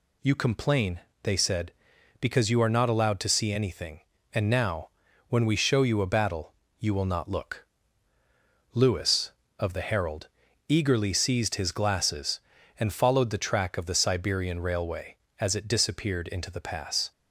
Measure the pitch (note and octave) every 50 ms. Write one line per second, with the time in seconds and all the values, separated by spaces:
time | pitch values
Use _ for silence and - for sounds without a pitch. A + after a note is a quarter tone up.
0 | _ _ _ _ - C3+ C#3 - - B2 G#2 - - D3 D3 C3+ A2 F#2 F2 E2+
1 | - _ _ _ - A2 G2+ F2+ - - G2 E2+ E2+ E2 _ _ _ _ _ _
2 | _ _ _ _ - A#2+ - C3 A2+ G2+ A#2 A#2 A2+ A2 A2 A#2+ B2 A#2+ A2+ A2
3 | A2 G#2+ G#2 G2 - G#2 - - A#2 G#2+ G#2 G#2 G#2+ F#2+ - - - D#2+ D2+ -
4 | _ _ _ _ _ _ - A2+ G#2 G#2 A#2 B2+ A#2+ G2 E2 D#2+ - - _ _
5 | _ _ _ _ _ _ A#2+ A#2 A#2 A2 G#2+ G2+ - - C#3 C#3 C3+ B2 A2 G#2
6 | G2 F#2 G#2 A2 G#2+ G2 F2 D#2+ D#2 - _ _ _ _ _ _ A2+ G#2+ G2+ G2
7 | F#2+ F#2 F2+ E2+ - - F#2+ D#2 - _ - - - _ _ _ _ _ _ _
8 | _ _ _ _ _ _ _ _ _ _ _ _ _ _ - A#2 B2+ C3 G2+ D#2
9 | - - - - - - _ _ _ _ _ - A2 F#2+ F2 F#2 E2+ - A2+ G2+
10 | F2+ D#2+ D#2 D#2 - - _ _ _ _ _ _ _ - D3 E3 D#3 C#3 C3 A2
11 | G#2 G2+ F2+ - - - B2+ A#2+ A2+ - - - F#2+ F2 - - G#2 G#2 G2 F2+
12 | - - D#2+ D2 C#2+ - - - _ _ _ - - _ _ - A2+ G#2 - -
13 | C3 B2+ C3 C3+ B2+ A2+ G#2+ G2 - - - G#2 F#2+ F2+ - - F2 F2 F2+ -
14 | - G#2 F#2 F2+ F2+ G2+ G2 F#2+ F2+ F2+ F2 F2 F2 F2+ F2 F2 F2 E2 E2 D#2+
15 | - - - _ _ _ _ - A2 G2 F#2+ G#2 G2+ G#2+ A#2+ G#2+ - - F#2+ -
16 | - G#2 F#2 F2 E2+ - - F#2 - - F2+ F2+ - - - D#2 C#2 - - -
17 | - - _ _ _ _